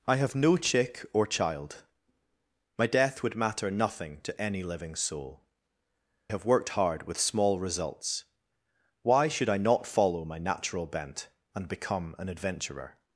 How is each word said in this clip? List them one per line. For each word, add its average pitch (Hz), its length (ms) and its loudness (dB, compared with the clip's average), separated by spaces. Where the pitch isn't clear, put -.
I 131 80 4
have 135 180 2
no 151 240 6
chick - 560 0
or 107 140 4
child; 76 560 -2
my 113 100 2
death 135 340 2
would 113 140 -2
matter 110 340 0
nothing 95 520 -2
to - 200 -6
any 98 220 -2
living 85 320 -6
soul; 71 460 -6
have 101 180 -6
worked 123 240 4
hard 87 380 0
with 87 120 -6
small 101 400 2
results; 87 680 -6
why 131 260 6
should 131 220 0
I 101 80 2
not 110 300 4
follow 87 360 2
my 80 140 -8
natural 85 480 -2
bent 76 440 -8
and 95 120 -6
become 90 520 -4
an 92 100 -6
adventurer? 76 680 -6